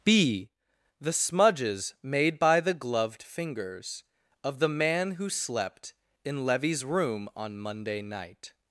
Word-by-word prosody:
"B. 155 - +5 0.5
The 160 +3 -2
smudges 160 - +3
made 145 +3 +2
by 160 0 +7
the 185 +2 +1
gloved 115 -7 -3
fingers 115 - -8 0.4
of 135 0 -4
the 160 - +4
man 160 +5 +1
who 195 +2 -5
slept - - -3 0.3
in 140 -2 -4
Levy's 130 +3 +1
room 130 - -1
on 105 -1 -8
Monday 105 0 -6
night. 105 -4 -12
140 Hz, 130 wpm, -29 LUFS, 110-165 Hz, 0.5 s, by